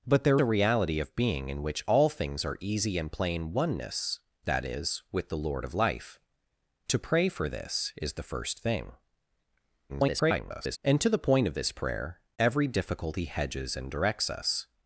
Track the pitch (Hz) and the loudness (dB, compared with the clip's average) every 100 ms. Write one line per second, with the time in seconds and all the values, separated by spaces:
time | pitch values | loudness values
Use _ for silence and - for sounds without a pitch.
0 | 127 139 147 139 127 107 104 120 85 78 | 4 4 6 4 6 4 4 4 2 0
1 | 73 - 120 73 67 71 76 - - 117 | 0 0 0 0 -2 -4 -4 -4 2 4
2 | 151 - 76 71 73 - 98 107 104 87 | 4 2 -4 -2 -4 -4 -2 0 0 0
3 | 78 - 90 85 82 104 147 90 58 - | -2 -2 0 0 -2 0 0 -2 -4 -6
4 | - - _ _ - 65 65 64 - - | -6 -8 _ _ -2 -2 -2 -4 -4 -6
5 | _ 92 - 80 76 69 69 87 110 60 | _ -4 -2 -2 -2 -2 -4 0 0 -2
6 | - - _ _ _ _ _ _ - 120 | -10 -20 _ _ _ _ _ _ -4 -4
7 | - 160 185 - 76 58 50 - - - | 2 2 2 0 -4 -4 -6 -6 -6 -6
8 | 76 - - 64 - - 117 104 52 - | -6 -6 -6 -6 -6 -4 -2 -2 -6 -16
9 | _ _ _ _ _ _ _ _ _ 139 | _ _ _ _ _ _ _ _ _ 0
10 | 139 - 156 107 - - - - 143 143 | 0 2 2 2 -4 -6 -6 -2 2 4
11 | 226 214 - 135 101 69 - - 64 55 | 4 2 4 4 4 0 -4 -4 -4 -2
12 | 71 - _ - 117 135 147 104 - 87 | -6 -10 _ 0 2 4 2 0 -2 -4
13 | 80 78 80 - 69 67 65 - 67 69 | -2 -2 -4 -2 -4 -4 -6 -6 -6 0
14 | 95 - - - - - - _ | 0 0 -6 -4 -4 -6 -8 _